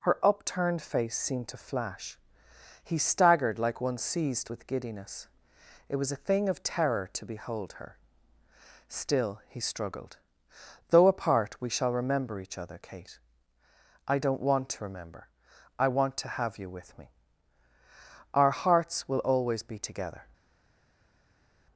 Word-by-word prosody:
Her -, -, +3 dB
upturned 180 Hz, -4 st, +2 dB
face 115 Hz, -5 st, -2 dB
seemed 125 Hz, -4 st, -2 dB
to -, -, -9 dB
flash. -, -, -6 dB, 0.7 s
He 165 Hz, -, -3 dB
staggered 155 Hz, -, +5 dB
like 115 Hz, 0 st, -1 dB
one 125 Hz, -1 st, -2 dB
seized 140 Hz, -1 st, -1 dB
with 115 Hz, +1 st, -11 dB
giddiness. 115 Hz, -6 st, -6 dB, 0.6 s
It 140 Hz, -, -1 dB
was 140 Hz, 0 st, -1 dB
a 140 Hz, -, -11 dB
thing 195 Hz, +1 st, +2 dB
of 190 Hz, -, -2 dB
terror 145 Hz, -, 0 dB
to -, -, -5 dB
behold 110 Hz, -3 st, -7 dB
her. -, -, -15 dB, 0.9 s
Still 110 Hz, -7 st, -1 dB
he -, -, -11 dB
struggled. -, -, -5 dB, 0.7 s
"Though 170 Hz, +2 st, +10 dB
apart, 115 Hz, -, +3 dB
we 125 Hz, -, -5 dB
shall 125 Hz, +2 st, +1 dB
remember 125 Hz, -3 st, -1 dB
each 95 Hz, 0 st, -10 dB
other, 85 Hz, -1 st, -10 dB
Kate." -, -, -16 dB, 0.9 s
"I 140 Hz, +1 st, +2 dB
don't 135 Hz, -2 st, 0 dB
want 135 Hz, 0 st, +2 dB
to 105 Hz, -, -5 dB
remember. 90 Hz, -4 st, -13 dB, 0.5 s
I 135 Hz, +1 st, +4 dB
want 135 Hz, +1 st, +1 dB
to -, -, -5 dB
have 115 Hz, -4 st, -3 dB
you 95 Hz, -3 st, -10 dB
with 90 Hz, -1 st, -14 dB
me." -, -, -19 dB, 1.2 s
"Our 140 Hz, 0 st, +7 dB
hearts 170 Hz, 0 st, +2 dB
will 135 Hz, -, +1 dB
always 120 Hz, -4 st, +1 dB
be 110 Hz, -3 st, -11 dB
together." -, -, -8 dB
130 Hz, 140 wpm, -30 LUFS, 110-140 Hz, 1.2 s, Though